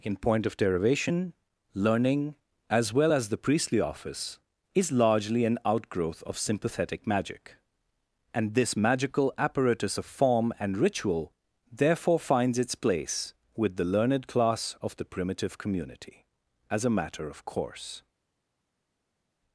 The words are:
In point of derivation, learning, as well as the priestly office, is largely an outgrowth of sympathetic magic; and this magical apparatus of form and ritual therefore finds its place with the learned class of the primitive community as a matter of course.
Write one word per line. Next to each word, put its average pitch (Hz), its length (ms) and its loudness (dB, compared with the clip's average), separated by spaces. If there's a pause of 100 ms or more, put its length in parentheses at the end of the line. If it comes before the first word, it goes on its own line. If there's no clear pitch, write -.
In 101 140 -4
point 110 300 2
of - 100 -4
derivation, 139 760 2 (420)
learning, 127 580 2 (380)
as 110 200 2
well 151 220 4
as 131 160 2
the 104 100 -2
priestly 135 440 2
office, - 580 -6 (340)
is 175 200 0
largely 113 500 4
an 113 220 2
outgrowth 98 580 -2
of - 140 -8
sympathetic - 680 -4
magic; - 520 -4 (760)
and 107 220 -2
this 120 220 2
magical 131 600 2
apparatus 123 600 0
of 101 80 -6
form 117 520 2
and 98 200 -2
ritual 98 560 -2 (360)
therefore 160 480 2
finds 123 400 2
its 123 180 -2
place - 580 -2 (240)
with 101 180 0
the 92 80 0
learned 117 440 2
class 113 540 0
of 107 140 -6
the - 80 -8
primitive 92 540 -4
community 82 680 -6 (460)
as 107 140 -2
a 117 100 2
matter 78 320 -4
of - 160 -14
course. - 600 -10 (1500)